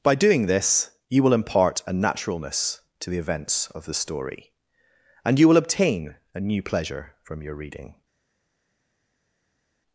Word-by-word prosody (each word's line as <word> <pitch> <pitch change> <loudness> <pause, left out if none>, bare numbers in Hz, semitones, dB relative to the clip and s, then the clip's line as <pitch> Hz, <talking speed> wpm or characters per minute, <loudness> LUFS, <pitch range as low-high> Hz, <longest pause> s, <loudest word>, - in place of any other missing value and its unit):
By 140 -1 +4
doing 205 - +3
this 95 +1 +3 0.2
you 135 +2 +4
will 130 -2 +4
impart 110 -5 +1
a 95 - -7
naturalness 85 -3 -3 0.2
to 90 - -7
the 90 - -4
events 80 -3 -1
of - - -16
the - - -10
story 65 - -5 0.7
and 125 +4 +1
you 160 - +9
will 165 +1 +7
obtain 165 - 0 0.2
a 90 - -10
new 100 0 -3
pleasure - - -7
from 80 -1 -13
your 75 0 -11
reading. 75 -1 -16
95 Hz, 145 wpm, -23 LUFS, -, 0.7 s, you